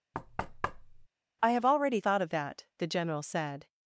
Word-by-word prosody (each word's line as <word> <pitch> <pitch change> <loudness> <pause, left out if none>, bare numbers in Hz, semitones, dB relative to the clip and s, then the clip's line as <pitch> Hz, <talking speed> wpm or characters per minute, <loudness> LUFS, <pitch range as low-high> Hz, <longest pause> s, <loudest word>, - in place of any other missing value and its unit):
"I 225 +1 +7
have 245 0 +2
already 275 -5 +5
thought 200 -1 +3
of 170 - -6
that," 150 -4 -3
the 175 - -1
general 165 -3 -1
said. 150 -2 -4
175 Hz, 140 wpm, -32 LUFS, 155-230 Hz, -, I